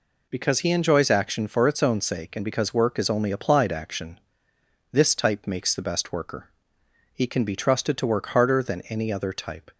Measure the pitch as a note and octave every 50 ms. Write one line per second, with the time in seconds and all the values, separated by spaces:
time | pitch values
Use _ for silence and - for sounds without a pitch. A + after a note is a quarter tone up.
0 | _ _ _ _ _ _ - B2 - C#3+ C3+ - - E3+ F3 F3 D#3+ E3+ D3+ C#3+
1 | C#3+ - G#2+ G2+ F#2+ - - - G#2+ G#2 - A#2+ A#2+ C#3+ D3 - D3 C3 A2+ G2+
2 | - - G2 E2+ E2 - - A2 G2 G#2+ - - G#2+ - - A#2 A#2 A#2+ _ -
3 | G2 - G#2+ G#2+ G#2+ G2+ G2 G2 - - D3 C#3+ B2 F#2+ E2+ D#2 D#2+ - - -
4 | E2+ D#2+ F2 _ _ _ _ _ _ _ _ _ _ _ _ _ _ _ - C3
5 | D#3 - - - - A2 G#2 G2+ - G#2+ F#2 F#2 - - - - F#2 F2+ F2 -
6 | - - - F2 E2 - - - - _ _ _ _ _ _ _ _ _ _ _
7 | _ _ _ - B2+ A#2+ - C3+ A2+ G#2 G2 - - C#3 C3 - - - C#3 -
8 | - A#2 A2 G2+ - - - B2 A#2+ B2+ C3 C3 B2 - F#2 F2 - - A2+ A2
9 | A2 A2 G2+ F#2+ - F#2+ F#2 - - - D#2+ E2+ _ - _